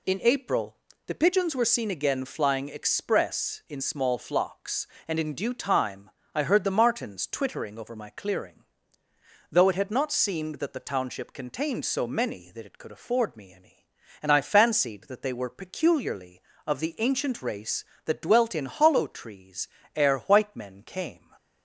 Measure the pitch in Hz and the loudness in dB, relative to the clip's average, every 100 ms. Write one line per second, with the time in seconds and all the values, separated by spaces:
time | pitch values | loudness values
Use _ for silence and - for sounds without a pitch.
0 | - 190 226 269 - 123 107 _ _ _ | -2 2 2 2 0 -2 -2 _ _ _
1 | - - 339 370 359 262 240 - 220 160 | -10 2 4 4 0 0 0 0 -2 0
2 | 139 131 131 - 139 135 139 139 - - | 0 0 -4 0 2 2 -4 -6 -4 -4
3 | - 214 104 - - - _ 139 - 147 | 2 2 2 -4 -8 -10 _ -8 -6 -2
4 | 131 123 - 139 87 - - - - - | 0 0 0 -2 -2 -8 -10 -8 -8 -14
5 | - 160 156 143 220 247 185 180 110 98 | -4 -2 -2 -4 -6 -4 0 2 2 -6
6 | 98 _ _ 156 139 202 185 190 233 233 | -20 _ _ -2 2 2 4 2 2 2
7 | 117 95 - - 269 147 107 107 110 110 | -10 -8 -8 -4 -4 -4 -8 -8 -10 -10
8 | 104 - 202 180 92 - _ _ _ _ | -12 -8 -4 -4 -6 -14 _ _ _ _
9 | _ _ _ - _ 160 190 175 196 220 | _ _ _ -20 _ 4 4 4 0 0
10 | 302 - - 170 156 147 139 127 - 139 | 0 0 -2 -2 -4 -4 -6 -8 -4 -4
11 | 131 - 123 - 123 - 302 214 - - | -2 -6 -10 -8 -10 -4 -4 -2 -2 -2
12 | 117 151 240 98 92 113 101 _ 113 104 | -2 -2 -2 -6 -12 -14 -14 _ -16 -16
13 | - 254 196 113 95 92 92 _ _ _ | -4 0 0 -4 -18 -20 -20 _ _ _
14 | _ - 147 147 - 202 233 - 120 104 | _ -8 2 2 6 6 6 2 -2 -6
15 | - 127 135 123 123 - 180 - 330 320 | -12 -6 -4 -2 -4 -6 -14 2 2 4
16 | 165 101 90 90 _ _ - 135 165 - | 0 -6 -10 -20 _ _ -4 -2 -2 0
17 | 233 262 285 240 123 104 110 - - _ | 0 0 -2 -2 -4 -4 -6 -8 -8 _
18 | - 156 160 226 226 160 135 - 311 285 | -4 -2 4 4 4 -2 -6 4 4 6
19 | 147 - 117 98 95 92 - _ _ - | -2 -8 -12 -14 -14 -12 -12 _ _ 2
20 | 143 135 - 202 208 120 101 98 - 185 | 2 2 6 6 6 -8 -10 -12 -10 -8
21 | 156 85 _ - _ _ | -8 -12 _ -20 _ _